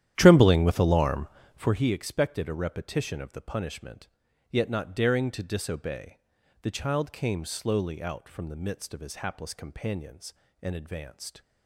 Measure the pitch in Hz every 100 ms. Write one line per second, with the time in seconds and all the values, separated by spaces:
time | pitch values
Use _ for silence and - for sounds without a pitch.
0 | _ - 180 165 101 85 85 - 85 85
1 | 71 69 76 - - - - 107 131 95
2 | - - 143 - 80 80 87 85 - 151
3 | - 76 67 - - 113 87 - - 55
4 | - _ _ _ _ 120 113 110 90 92
5 | 117 127 127 113 87 101 - 80 82 65
6 | - _ _ _ _ _ 110 - 139 143
7 | 147 - 127 92 78 - 113 107 87 78
8 | 87 73 - - 82 78 92 95 - 78
9 | 73 - 98 - 80 - 76 - 113 98
10 | 71 71 - _ _ _ 92 87 76 85
11 | 69 - - - _ _